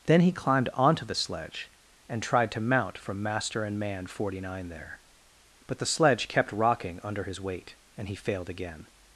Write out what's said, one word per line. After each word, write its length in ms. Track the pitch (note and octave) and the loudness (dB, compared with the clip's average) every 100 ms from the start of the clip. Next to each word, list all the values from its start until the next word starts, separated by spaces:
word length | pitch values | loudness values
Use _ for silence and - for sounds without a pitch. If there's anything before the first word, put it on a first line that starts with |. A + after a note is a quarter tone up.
Then 160 | - E3 | 8 8
he 100 | F3+ | 8
climbed 380 | F3 - C3+ A#2+ | 4 2 2 2
onto 320 | - C3+ E3 | 4 4 4
the 100 | A2 | 0
sledge 560 | F#2+ - E2+ D#2 - - _ _ _ - | -4 -4 -6 -8 -12 -16 _ _ _ -8
and 140 | A2+ | -6
tried 280 | - B2 A2+ | 2 4 4
to 80 | A#2 | 0
mount 380 | A2+ C3 F#2+ - | 2 2 0 -6
from 260 | - G2+ | -8 -4
Master 400 | G#2 G#2+ - A#2 | -2 -2 -4 -4
and 140 | G#2+ G#2 | -4 -4
Man 300 | G#2 F#2+ F#2 | -4 -6 -8
forty 340 | - G2+ F#2+ | -6 -4 -4
nine 260 | F#2+ F#2 F2+ | -8 -8 -10
there, 340 | D#2+ - - _ _ _ _ _ _ - | -12 -14 -16 _ _ _ _ _ _ -10
but 100 | B2+ | -4
the 80 | |
sledge 420 | A#2+ - D#3+ A2+ - | -2 4 4 4 2
kept 240 | - - | 2 2
rocking 480 | G#2 A2+ A#2+ F#2+ E2+ | 2 2 2 -4 -8
under 220 | G#2 G#2 | -6 -6
his 160 | F#2+ F#2 | -6 -6
weight, 360 | F#2+ F2+ - - _ - | -6 -6 -10 -20 _ -10
and 120 | G2+ | -8
he 60 | |
failed 340 | G2 - F#2+ F2 | -4 -4 -4 -6
again. 380 | F2+ F2+ D#2+ E2+ _ _ | -8 -10 -10 -18 _ _